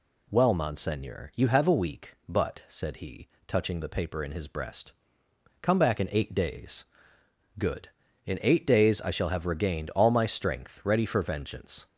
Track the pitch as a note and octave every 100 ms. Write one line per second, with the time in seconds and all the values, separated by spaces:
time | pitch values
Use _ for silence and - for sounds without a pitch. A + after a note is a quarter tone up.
0 | _ _ _ G#2 B2+ F2+ D#2 D2 - D2
1 | C2+ G#1 - - B2 C3 D#3 D3 E2+ C#2+
2 | - _ - F2+ D#2+ - - - D#2+ D2
3 | D2 - - _ - F#2+ - E2+ D#2+ -
4 | E2+ D#2+ D2 D#2+ D2+ - B1 - - _
5 | _ _ _ _ _ _ - F#3 C#3+ G#2+
6 | F#2 G#2+ G#2 F#2 E2 - - - - _
7 | _ _ _ _ _ G2 F#2+ - - _
8 | _ _ - F#2 A2+ E3+ - A2+ G#2+ G#2+
9 | - - F2 F2 E2+ E2 G2 E2 D#2+ F#2+
10 | A2+ A#2 A2 - F#2+ B1+ C2 - G2 A2
11 | A2 G#2 F2+ D2+ C2+ - - - -